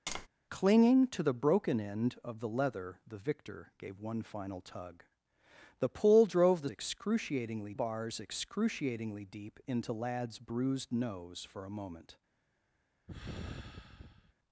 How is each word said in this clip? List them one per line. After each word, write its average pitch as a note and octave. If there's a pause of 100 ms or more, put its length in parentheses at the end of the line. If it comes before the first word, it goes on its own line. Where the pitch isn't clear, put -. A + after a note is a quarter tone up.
(500)
Clinging A#3
to -
the C#3+
broken D3
end G#2+
of A2
the A#2
leather G#2+
the A2
victor G2
gave G2
one A2+
final G2
tug. F2 (760)
The C3
pull G#3+
drove F3+
the C#3
excruciatingly A2+
bars A2+
excruciatingly A2+
deep G#2
into A#2+
Lad's A#2+
bruised B2+
nose F#2+
for G2
a G2
moment. G2 (2250)